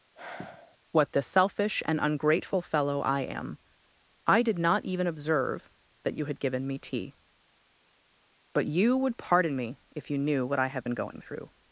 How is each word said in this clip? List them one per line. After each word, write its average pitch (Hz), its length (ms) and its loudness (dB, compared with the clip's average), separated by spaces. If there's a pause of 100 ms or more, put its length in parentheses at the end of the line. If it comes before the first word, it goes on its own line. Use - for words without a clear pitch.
(920)
What 151 200 4
the 139 100 2
selfish 196 680 0
and 160 140 2
ungrateful 151 600 0
fellow 143 400 0
I 139 200 0
am! - 360 -6 (680)
I 208 140 6
did 220 180 0
not 170 260 2
even 180 220 0
observe 147 640 0 (340)
that - 120 -2
you 147 100 -2
had 143 140 -6
given 131 280 -2
me 135 100 -4
tea! 120 380 -6 (1400)
But 151 140 2
you 196 280 2
would 262 220 0
pardon 170 380 2
me 123 220 -6 (180)
if - 140 -10
you 143 80 0
knew 139 280 0
what 139 140 0
I 131 80 2
have 131 180 -6
been 123 120 -4
going - 300 -6
through. - 260 -10 (200)